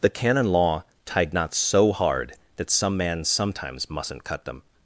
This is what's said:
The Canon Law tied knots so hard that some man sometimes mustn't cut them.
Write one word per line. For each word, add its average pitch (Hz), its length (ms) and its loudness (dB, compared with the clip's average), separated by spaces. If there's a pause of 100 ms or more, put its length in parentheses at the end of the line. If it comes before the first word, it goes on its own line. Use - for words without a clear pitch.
The 101 80 4
Canon 123 380 2
Law 87 360 2 (220)
tied 85 260 0
knots 82 260 -2
so 104 340 4
hard 71 420 -2 (240)
that 85 140 -6
some 98 260 0
man 85 260 -2
sometimes 78 680 -4
mustn't 69 340 -8
cut - 220 -8
them. 65 180 -12 (220)